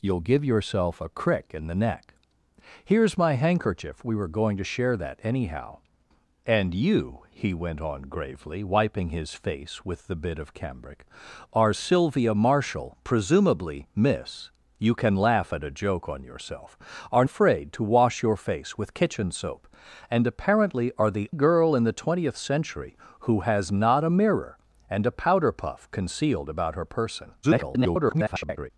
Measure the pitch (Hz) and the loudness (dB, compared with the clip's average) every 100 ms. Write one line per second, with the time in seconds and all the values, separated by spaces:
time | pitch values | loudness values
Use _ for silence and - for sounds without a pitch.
0 | 98 90 82 139 147 110 - 104 87 - | 0 -2 0 0 2 0 0 -2 -2 -4
1 | 80 - - - - 78 80 90 113 90 | -12 -6 -2 -2 -4 -10 -6 -2 -2 -4
2 | _ _ _ _ _ _ - - - 214 | _ _ _ _ _ _ -20 -20 0 4
3 | 220 - 165 131 160 180 - 90 76 - | 4 2 0 2 2 2 0 -4 -10 -10
4 | 120 107 92 104 110 98 95 - 123 113 | -4 -4 -2 0 0 0 -4 -2 -2 -2
5 | 71 67 113 127 104 78 55 - _ _ | -6 -6 -4 -2 -4 -6 -12 -18 _ _
6 | _ _ _ _ - 110 92 90 160 196 | _ _ _ _ 0 2 2 0 2 0
7 | 65 67 _ - 104 85 85 76 78 71 | -2 -12 _ -6 -4 -2 -6 -6 -6 -8
8 | 69 82 69 67 - 95 98 104 110 104 | -10 -10 -10 -12 -12 -10 -2 0 0 -2
9 | 87 82 76 - 101 71 73 - - 85 | -4 -4 -8 -8 -8 -8 -12 -12 -10 -10
10 | - 87 85 80 73 - 76 65 60 73 | -8 -8 -6 -8 -12 -12 -12 -12 -18 -20
11 | - - - - - 110 110 101 - 180 | -20 -20 -20 -20 -4 2 2 2 2 2
12 | 170 135 117 104 120 143 131 - - - | 4 2 2 4 4 4 0 -8 -10 -14
13 | - 117 95 180 190 98 85 71 - - | -2 0 4 4 4 0 -4 -10 -8 0
14 | 131 78 - - - _ _ _ 110 120 | 2 2 -6 -16 -20 _ _ _ 0 2
15 | 113 98 110 110 87 80 73 71 101 90 | 2 2 2 2 0 -8 -8 -6 -4 -4
16 | - 69 64 62 - 73 - _ - - | -6 -12 -12 -16 -14 -14 -16 _ -20 -18
17 | - 123 131 - 180 80 73 - 107 120 | 0 2 2 4 4 4 -2 -4 2 6
18 | 120 - 113 104 - 80 - - 101 - | 4 4 0 0 -2 -6 -6 -8 -8 0
19 | 175 - 95 - 87 65 _ - - - | -2 0 -4 -4 -8 -10 _ -20 -20 -20
20 | - 117 120 - - 214 202 127 120 - | -2 0 0 0 2 4 2 0 -2 2
21 | 107 104 101 156 147 170 165 139 113 - | 2 2 -4 2 4 6 4 4 2 0
22 | - 180 156 - - 143 156 - 67 _ | -2 0 -2 -4 -2 -2 -2 -8 -12 _
23 | - - - 107 92 104 92 101 110 135 | -20 -8 0 2 4 0 2 2 4 4
24 | 160 180 214 143 67 - _ _ _ 101 | 4 4 4 2 -2 -16 _ _ _ -2
25 | 113 - 170 190 139 - 76 - - - | -2 0 2 4 2 0 -8 -8 -10 -6
26 | 90 - 151 98 73 78 82 85 82 - | -6 -2 0 0 -4 -4 -4 -4 -6 -4
27 | 113 - - _ 143 135 135 123 127 - | -4 -6 -16 _ 2 2 2 0 2 2
28 | 135 160 - - - - 67 | 2 2 -2 -4 -8 -8 -10